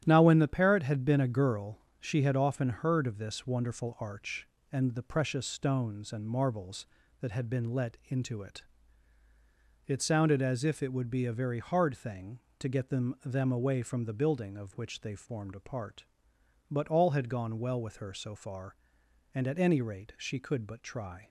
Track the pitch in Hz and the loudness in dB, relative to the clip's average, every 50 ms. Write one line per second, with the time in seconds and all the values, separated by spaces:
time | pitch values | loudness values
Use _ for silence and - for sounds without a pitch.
0 | - 160 160 160 165 170 160 160 156 143 - - 185 196 208 202 143 127 151 135 | 6 8 10 10 12 10 10 8 6 4 4 2 4 4 4 4 2 0 0 0
1 | 127 147 147 139 135 123 117 131 139 131 113 101 101 104 107 - _ _ _ _ | 4 4 4 4 4 2 2 2 2 2 2 -2 -6 -10 -12 -14 _ _ _ _
2 | - - - 156 135 143 131 135 139 143 - - 139 127 113 - - 160 170 160 | -8 -2 0 2 2 2 2 2 2 0 0 0 -2 -2 -2 0 0 2 2 2
3 | 139 123 104 101 110 107 110 - - 127 123 123 120 120 113 - 123 117 117 - | 0 -2 -4 -6 -8 -8 -8 -8 -6 -4 -2 -2 -2 -4 -4 -6 -8 -8 -6 -8
4 | 117 104 101 98 - - - - - _ _ _ _ _ - 135 131 127 117 123 | -10 -10 -10 -12 -10 -10 -10 -10 -12 _ _ _ _ _ -2 0 0 0 0 -4
5 | 120 _ - 160 143 - - 135 117 - - - - 143 135 131 123 110 104 104 | -10 _ -2 0 0 0 -2 -6 -6 -6 -8 -2 0 0 2 2 0 -2 -4 -8
6 | 104 - - 110 107 110 117 127 135 135 113 107 92 90 104 - - _ _ _ | -10 -10 -8 -8 -6 -4 0 0 0 0 0 -4 -10 -12 -14 -14 -16 _ _ _
7 | _ _ _ _ - 120 95 131 123 110 123 127 117 113 120 131 123 117 - - | _ _ _ _ -8 -4 -4 -4 -4 -2 -2 -2 -2 -2 -2 -2 -2 -4 -6 -14
8 | _ - 135 127 120 - 123 104 95 - _ - - - _ _ _ _ _ _ | _ -4 -2 -2 -2 -2 -6 -8 -8 -12 _ -20 -20 -20 _ _ _ _ _ _
9 | _ _ _ _ _ _ _ _ _ _ _ _ _ _ _ _ _ - 139 127 | _ _ _ _ _ _ _ _ _ _ _ _ _ _ _ _ _ -4 -4 -2
10 | - - 165 156 160 156 147 131 135 127 127 117 139 156 151 - 143 131 131 127 | 0 2 4 4 6 6 4 4 4 0 0 2 0 0 0 0 -4 -4 -2 -4
11 | 127 117 123 127 123 120 113 110 131 127 120 117 - - 175 180 175 147 123 - | -4 -2 -2 -2 -2 -2 -2 -2 -2 -2 -4 -6 -4 0 2 2 2 2 0 -4
12 | - 120 101 92 92 98 120 127 _ _ _ _ - 131 127 135 127 _ 143 131 | -10 -10 -10 -10 -12 -14 -14 -16 _ _ _ _ -4 -2 0 -2 -2 _ -2 0
13 | 123 123 - _ - 135 120 139 135 131 127 120 120 139 135 127 117 - - 123 | 0 0 -2 _ -8 -4 -2 0 0 2 0 0 0 0 0 0 -2 -2 -4 -4
14 | 117 113 107 104 143 156 156 117 107 98 98 104 101 95 - - 117 - - - | -4 -4 -2 0 0 0 0 0 -4 -10 -10 -12 -12 -12 -10 -10 -10 -10 -10 -12
15 | - 110 104 - - _ 123 104 104 98 95 98 _ - - 127 107 101 - - | -10 -10 -10 -12 -12 _ -10 -8 -8 -10 -12 -14 _ -10 -8 -8 -8 -10 -12 -20
16 | - _ _ _ _ _ _ _ _ _ _ _ _ _ 147 143 151 - 156 165 | -20 _ _ _ _ _ _ _ _ _ _ _ _ _ -4 -4 -2 2 4 4
17 | 175 175 139 147 127 117 127 120 117 113 113 110 120 123 127 123 113 107 - - | 4 4 2 0 -2 -2 -4 -4 -4 -4 -6 -4 -4 -4 -2 -4 -4 -8 -10 -10
18 | 110 98 95 - - 110 104 - - 107 95 95 95 98 - _ _ _ _ _ | -12 -12 -10 -12 -12 -12 -14 -12 -12 -12 -10 -10 -12 -14 -18 _ _ _ _ _
19 | _ _ _ _ _ _ _ 135 127 131 143 175 180 175 170 139 120 110 101 95 | _ _ _ _ _ _ _ -4 -2 -2 0 2 4 4 4 4 2 -2 -6 -10
20 | 104 - - - - - - 131 - - 151 123 107 101 113 113 - - - 123 | -14 -18 -18 -12 -10 -8 -8 -8 -4 -4 -4 -4 -4 -8 -12 -14 -14 -12 -10 -10
21 | 104 92 87 95 104 _ | -10 -10 -12 -14 -18 _